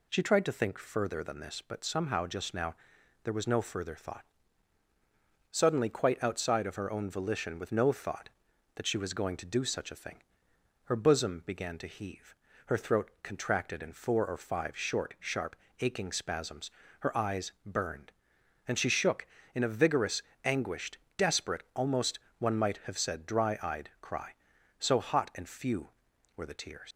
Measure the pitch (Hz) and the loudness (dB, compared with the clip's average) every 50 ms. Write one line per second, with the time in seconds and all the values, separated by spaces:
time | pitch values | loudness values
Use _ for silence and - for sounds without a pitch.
0 | _ _ - - 180 - 214 202 185 - - - 117 98 98 - - - - 110 | _ _ 0 0 4 6 4 4 4 2 0 0 0 0 0 -6 -14 -4 0 0
1 | 101 92 87 78 78 76 71 71 78 78 - - - _ 117 - - - - 156 | 0 0 -2 -4 -6 -6 -8 -8 -10 -10 -10 -12 -10 _ -12 -8 -8 -4 -2 -2
2 | 170 143 120 87 87 87 - 98 - - - 90 85 82 82 _ - - - - | -2 0 0 0 0 -2 -4 -6 -6 -4 -4 -4 -4 -4 -4 _ -20 -20 -20 -20
3 | _ _ _ _ _ 117 107 110 104 120 120 117 104 - - 92 87 82 78 - | _ _ _ _ _ -4 -2 -2 0 2 2 0 0 -2 -6 -6 -6 -6 -10 -10
4 | - - - - - _ _ _ _ _ _ _ _ _ _ _ _ _ _ _ | -10 -10 -10 -10 -14 _ _ _ _ _ _ _ _ _ _ _ _ _ _ _
5 | _ _ _ _ _ _ _ _ _ _ - - 165 160 156 135 117 107 - - | _ _ _ _ _ _ _ _ _ _ 2 6 6 6 6 6 2 2 0 4
6 | - 131 131 - - 117 113 - - - 117 113 101 95 - - 98 98 107 107 | 4 4 4 4 0 0 0 0 2 2 2 2 2 -2 -4 -4 -4 -2 -2 -2
7 | 104 98 - 98 95 101 110 - - - 82 82 90 - - 110 123 143 135 - | -4 -2 -4 -2 -2 0 -2 -2 -2 -6 -6 -8 -6 0 2 4 4 4 4 2
8 | - - - - - - _ _ _ _ _ _ _ _ _ - - - - 107 | -4 -6 -6 -6 -10 -20 _ _ _ _ _ _ _ _ _ -4 -4 -2 -2 -2
9 | 98 92 92 - 101 92 90 - - 87 101 123 135 - - - - - - - | -2 -4 -2 -2 -2 -2 -2 -4 -8 0 0 0 0 0 -4 -4 -6 -10 -14 -12
10 | - - - - _ _ _ _ _ _ _ _ _ _ _ _ _ - 127 113 | -12 -14 -14 -14 _ _ _ _ _ _ _ _ _ _ _ _ _ -2 -2 4
11 | 107 156 147 123 127 98 87 82 78 - 95 - 92 87 85 82 - 85 - - | 6 6 6 6 4 -2 -2 -6 -6 -8 -6 -6 -6 -8 -6 -8 -12 -14 -10 -10
12 | 107 92 82 - - - - _ _ _ - - _ - 123 107 - - 117 107 | -10 -10 -10 -14 -20 -20 -20 _ _ _ -20 -20 _ -2 -2 -2 2 2 2 2
13 | 101 - _ _ - - 104 - - - 107 92 - - 87 80 80 82 - - | 2 -2 _ _ -12 -10 -10 -8 0 2 2 2 2 -4 -10 -10 -10 -12 -12 -6
14 | - - 117 113 101 92 87 - - - 104 87 80 76 - - - - - 107 | 0 2 2 2 2 0 -2 -8 -6 -4 -4 -4 -4 -4 -6 -4 -4 0 0 0
15 | - - - _ - - - 98 82 82 - _ _ _ _ - 123 127 123 - | 0 -2 -10 _ -8 -4 -2 -2 -2 -4 -8 _ _ _ _ -2 -2 -2 0 -2
16 | 98 90 - - - - 85 80 80 - 76 - - - _ - - - - _ | -6 -4 -4 -4 -2 -2 -4 -4 -4 -8 -10 -10 -14 -14 _ -20 -20 -20 -14 _
17 | - 135 - 120 107 101 98 95 90 - _ _ _ 107 90 107 95 85 76 71 | -4 0 2 2 2 2 0 -2 -4 -6 _ _ _ -2 0 0 0 0 -6 -10
18 | 69 - _ _ _ _ _ _ _ _ _ _ _ - 123 - - 127 - - | -14 -20 _ _ _ _ _ _ _ _ _ _ _ -2 0 2 2 2 2 4
19 | - 185 117 - - _ - - - - _ 127 123 117 110 107 151 165 151 135 | 4 2 2 2 -6 _ -20 -20 -20 -8 _ 0 0 0 4 6 6 6 6 4
20 | 107 95 - - - _ _ _ - 135 135 135 117 98 85 80 - - - - | 2 2 0 -4 -6 _ _ _ 0 0 2 2 0 -2 -4 -6 -6 -10 -10 -14
21 | _ _ _ - 190 165 - - - - 87 - - _ _ - 127 139 135 127 | _ _ _ 2 2 4 4 2 0 -2 -4 -4 -6 _ _ -2 0 2 2 2
22 | 117 - - - _ _ _ _ 120 113 113 110 110 104 95 - - - 95 - | 2 0 -4 -6 _ _ _ _ 2 2 4 4 4 2 2 -2 -8 -8 -4 -2
23 | - - 85 82 82 - 110 117 113 107 107 - - 85 76 76 71 - - _ | -2 -2 -2 -6 -4 0 2 2 4 4 0 -2 -2 -4 -4 -4 -8 -12 -18 _
24 | - - - - - - - _ _ _ _ _ _ _ _ _ - - 139 113 | -8 -6 -6 -6 -6 -8 -16 _ _ _ _ _ _ _ _ _ 2 4 4 4
25 | - - - 143 101 - - - 90 - - - - 131 117 87 71 - _ _ | 4 2 2 2 2 0 -10 -12 -12 -12 -10 -6 -2 0 0 -2 -2 -8 _ _
26 | _ _ _ _ _ _ _ - 82 73 73 - - 78 73 - - - - | _ _ _ _ _ _ _ -10 -10 -10 -10 -12 -12 -14 -14 -14 -16 -16 -18